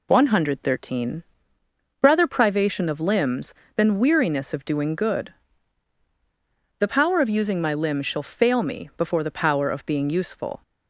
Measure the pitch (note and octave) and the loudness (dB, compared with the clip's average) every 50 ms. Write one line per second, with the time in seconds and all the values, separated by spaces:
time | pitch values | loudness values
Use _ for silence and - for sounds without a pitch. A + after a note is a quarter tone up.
0 | _ _ F3 A#3 C#4+ C4 G#3+ F#3 D#3 C#3+ C#3 - - C#3+ B2+ - - - C3 B2 | _ _ 4 4 4 4 2 2 2 0 -4 -2 -2 -2 -2 -2 -4 -6 -4 -4
1 | A#2+ A#2+ D3+ E3 - _ _ _ _ _ _ _ _ _ _ _ _ _ _ _ | -4 -4 -6 -8 -12 _ _ _ _ _ _ _ _ _ _ _ _ _ _ _
2 | - C#4 D#4 D#4+ F4 C4+ - - A#3 G#3 F#3+ G3+ G3 G3+ - - F3+ E3 D3 D3+ | 4 4 6 4 2 0 2 2 2 2 2 0 0 0 0 -2 -2 -2 -2 -2
3 | D#3+ F#3 G#3+ G3+ D3+ B2+ B2 C3+ D3 - - _ _ _ _ - G#3+ G#3+ G3+ G3 | -2 0 0 0 0 0 -2 -4 -6 -12 -16 _ _ _ _ 0 2 2 2 2
4 | A#3 C#4+ E4 D#4 B3+ F3 D3 C3+ C#3 - - C#3 _ - D3+ D3 D3 D3+ D#3+ - | 2 2 2 2 2 0 -2 -4 -4 -6 -8 -8 _ -4 -2 -2 -2 -2 -2 -2
5 | G#3 A3 F#3+ C3 - - _ _ _ _ _ _ _ _ _ _ _ _ _ _ | -2 -2 -2 -4 -6 -8 _ _ _ _ _ _ _ _ _ _ _ _ _ _
6 | _ _ _ _ _ _ _ _ _ _ _ _ _ _ _ _ G#3 G3+ - C4+ | _ _ _ _ _ _ _ _ _ _ _ _ _ _ _ _ -4 0 0 0
7 | D4 E4+ F#4 F4 C#4 A3 G#3 G#3+ G#3+ G#3 G3 F3 E3 D#3 D3+ D3+ D#3+ D#3 D3 C#3+ | 2 2 2 0 0 0 0 -2 0 -2 -2 -2 -2 -2 -2 0 -2 -2 -2 -2
8 | C#3 - - D3+ C#3+ - - _ A#3 A#3+ B3 B3 F#3+ C3+ E2+ - - D3 _ - | -4 -4 -6 -6 -8 -8 0 _ 2 2 2 0 -2 -2 -6 -8 -12 -16 _ -6
9 | E3 - - D#3+ D3+ D#3 _ - E3 D#3 D3 C#3+ C#3+ C#3 - C#3+ - - D3+ C#3+ | -4 -2 -2 -2 -2 -4 _ 0 0 2 2 2 0 -2 -4 -6 -4 -4 -2 -2
10 | C#3 C#3+ D#3 F3+ F3+ - - _ - - - - _ _ _ _ _ | 0 0 -2 -2 -4 -6 -8 _ -8 -8 -8 -10 _ _ _ _ _